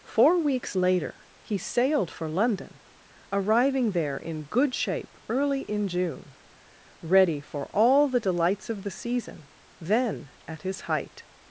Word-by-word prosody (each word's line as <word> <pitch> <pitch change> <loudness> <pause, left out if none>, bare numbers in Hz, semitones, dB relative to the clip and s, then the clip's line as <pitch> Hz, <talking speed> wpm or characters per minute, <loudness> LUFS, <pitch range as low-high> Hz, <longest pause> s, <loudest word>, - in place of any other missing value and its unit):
Four 355 +2 +4
weeks 260 -8 -1
later 180 -2 +1 0.3
he 210 - -3
sailed 245 - +1
for 160 -1 -6
London, 200 +6 -1 0.5
arriving 230 +5 +2
there 150 -7 -1
in 155 -1 -7
good 255 - +1
shape - - -3
early 275 +3 +1
in 210 -3 -2
June, 180 -4 -4 0.7
ready 170 -3 +4
for 145 0 -7
all 265 +7 +6
the 255 -2 +1
delights 185 -1 0
of 210 -4 -4
the 200 - -4
season, 235 -8 -5 0.3
then 205 - 0 0.2
at 160 -1 -9
his 190 +2 -4
height. - - -4
200 Hz, 140 wpm, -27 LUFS, 170-245 Hz, 0.7 s, all